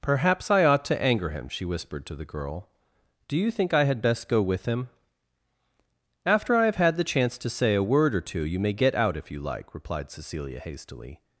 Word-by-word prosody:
"Perhaps 165 +9 +1
I 195 -4 +6
ought 140 -1 +5
to - - -1
anger 115 -10 +2
him," 75 0 -9
she - - -7
whispered 85 -5 -7
to - - -9
the - - -10
girl. 75 +6 -9 0.6
"Do 145 - -2
you 215 +7 +1
think 195 -6 -2
I 150 -1 +6
had 135 -5 0
best 115 0 0
go 115 -3 +3
with 95 -1 -2
him?" 125 +1 -3 1.4
"After 215 +5 +3
I 230 -1 +5
have 215 -2 +2
had 170 -2 +3
the 175 - +2
chance 125 -6 0
to 125 -1 -5
say 115 -2 +1
a 100 - +2
word 145 +7 +3
or 95 - 0
two, 85 -2 -5
you 85 +5 -3
may 105 +1 0
get 130 +6 +2
out 110 -5 +1
if - - -10
you 75 - -8
like," 70 0 -8
replied - - -8
Cecilia 70 -4 -9
hastily. - - -14
120 Hz, 220 wpm, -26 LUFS, 90-155 Hz, 1.4 s, I